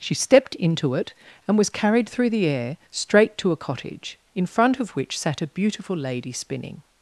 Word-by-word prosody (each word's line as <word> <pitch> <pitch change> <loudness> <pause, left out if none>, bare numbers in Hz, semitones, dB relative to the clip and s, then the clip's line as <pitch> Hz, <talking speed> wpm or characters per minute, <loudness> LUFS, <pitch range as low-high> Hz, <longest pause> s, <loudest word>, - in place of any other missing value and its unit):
She - - -3
stepped 270 +1 +5
into 165 -6 0
it, - - -4 0.3
and 205 +2 +3
was 205 - +4
carried 215 +1 +2
through 245 -1 0
the 210 -7 +1
air 135 0 -3
straight 215 +1 +4
to 185 -4 +1
a 160 - -1
cottage, 140 -3 -9 0.2
in 185 -1 0
front 240 +7 +2
of 235 -6 -4
which 135 -2 -5
sat 165 -2 -3
a 165 - -3
beautiful 195 +3 -3
lady 130 -4 -6
spinning. 120 - -9
185 Hz, 195 wpm, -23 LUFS, 145-215 Hz, 0.3 s, stepped